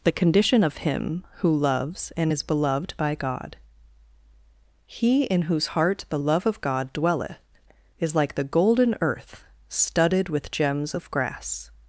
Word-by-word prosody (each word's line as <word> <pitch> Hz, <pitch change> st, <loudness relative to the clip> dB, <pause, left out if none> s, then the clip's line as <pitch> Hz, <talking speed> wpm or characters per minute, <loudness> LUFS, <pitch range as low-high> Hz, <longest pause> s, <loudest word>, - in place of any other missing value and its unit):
The 170 Hz, -, +4 dB
condition 200 Hz, +7 st, +4 dB
of 150 Hz, -3 st, -1 dB
him 160 Hz, +3 st, -3 dB
who 170 Hz, -5 st, +2 dB
loves 140 Hz, +3 st, -1 dB
and 160 Hz, -1 st, +1 dB
is 150 Hz, -2 st, 0 dB
beloved 150 Hz, +1 st, -1 dB
by 150 Hz, -1 st, -1 dB
God: 130 Hz, -3 st, -6 dB, 1.3 s
He 255 Hz, +4 st, +2 dB
in 185 Hz, -6 st, +1 dB
whose 160 Hz, -2 st, 0 dB
heart 175 Hz, +5 st, 0 dB
the 150 Hz, -, -1 dB
love 150 Hz, +5 st, +1 dB
of 220 Hz, -1 st, 0 dB
God 130 Hz, -1 st, -2 dB
dwelleth 165 Hz, +1 st, -1 dB, 0.6 s
is 165 Hz, -1 st, -2 dB
like 150 Hz, -2 st, +1 dB
the 140 Hz, -, -1 dB
golden 225 Hz, -, +3 dB
earth -, -, -3 dB, 0.3 s
studded 185 Hz, +3 st, +3 dB
with 150 Hz, -3 st, -4 dB
gems 145 Hz, +1 st, -1 dB
of 175 Hz, -, -7 dB
grass. -, -, -4 dB
160 Hz, 150 wpm, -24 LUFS, 145-180 Hz, 1.3 s, The